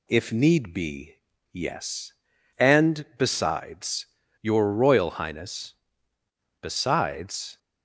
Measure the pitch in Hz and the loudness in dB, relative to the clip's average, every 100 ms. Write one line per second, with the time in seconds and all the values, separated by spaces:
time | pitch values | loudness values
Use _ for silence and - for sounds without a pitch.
0 | _ 117 - 113 147 170 104 85 82 71 | _ 0 2 2 4 4 0 -6 -6 -6
1 | 69 _ _ _ _ 90 76 - - - | -14 _ _ _ _ -8 -8 -8 -10 -12
2 | - _ _ _ _ - 127 147 160 151 | -14 _ _ _ _ 0 4 6 4 0
3 | 147 _ 131 - 82 80 82 82 - - | -10 _ -2 0 -2 -2 -8 -14 -10 -10
4 | - _ _ _ 110 110 104 104 135 123 | -12 _ _ _ -2 2 2 4 6 6
5 | 85 - 80 76 90 - - _ _ _ | 2 -4 -8 -8 -12 -14 -16 _ _ _
6 | _ _ _ _ _ _ 80 - 123 160 | _ _ _ _ _ _ -10 -4 0 0
7 | 87 71 92 - - - _ _ | 0 -6 -12 -12 -14 -18 _ _